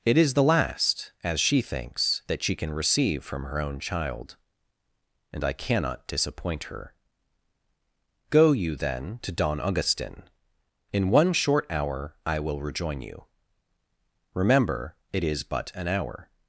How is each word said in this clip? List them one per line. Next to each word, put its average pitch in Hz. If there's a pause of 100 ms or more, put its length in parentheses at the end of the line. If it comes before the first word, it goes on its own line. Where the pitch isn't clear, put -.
It 120
is 151
the 139
last, - (120)
as 82
she 139
thinks, -
that 80
she -
can 78
receive 80
from 69
her 71
own 71
child, 71 (960)
and 71
I 69
cannot 73
disappoint -
her. - (1400)
Go 156
you 87
then 69
to -
Don 76
Augustin; 73 (680)
in 98
one 165
short 147
hour 73 (100)
I 78
will 73
rejoin 73
you." - (1080)
"Remember 92 (160)
it 92
is 76
but -
an 87
hour!" 87 (180)